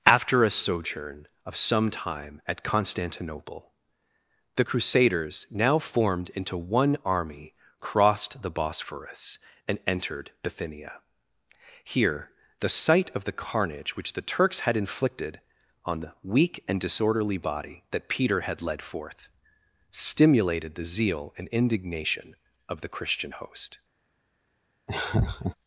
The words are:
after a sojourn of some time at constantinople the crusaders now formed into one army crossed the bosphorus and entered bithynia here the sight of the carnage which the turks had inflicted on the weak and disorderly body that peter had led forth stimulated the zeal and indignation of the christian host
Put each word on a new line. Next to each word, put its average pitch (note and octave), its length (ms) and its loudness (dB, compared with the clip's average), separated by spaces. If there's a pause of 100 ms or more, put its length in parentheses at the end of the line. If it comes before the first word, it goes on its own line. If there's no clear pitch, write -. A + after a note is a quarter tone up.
after B2 380 6
a A2 60 6
sojourn D2+ 760 -4 (180)
of - 100 -10
some A2 340 2
time D2+ 580 -8
at - 160 -6
constantinople F2 1080 -4 (880)
the B2 80 4
crusaders F#2+ 840 2
now B2 300 2
formed F#2+ 520 0
into F#2+ 260 -4
one B2 480 2
army D#2+ 480 -2 (260)
crossed G#2 640 2
the F#2+ 100 -4
bosphorus - 840 -4 (300)
and G2+ 200 -2
entered E2+ 440 -4 (120)
bithynia D2+ 500 -8 (920)
here E2 460 0 (300)
the G2+ 100 0
sight - 460 2
of G2 80 -2
the G2+ 80 -4
carnage E2 640 -4
which - 180 -6
the F2+ 80 -6
turks - 400 0
had A#2 140 2
inflicted G2 640 -2 (460)
on E2 160 -2
the D#2 120 -10 (100)
weak B2+ 440 2
and F#2+ 140 0
disorderly G#2+ 560 0
body D2+ 540 -6
that - 180 -6
peter G#2 320 0
had D#2+ 200 -6
led D#2+ 200 -4
forth - 480 -12 (600)
stimulated F2 840 4
the E2+ 80 -6
zeal E2+ 540 0
and F#2 120 -8
indignation F#2 880 -2 (320)
of D#2+ 140 -6
the - 80 -8
christian - 440 -6
host - 480 -6 (1900)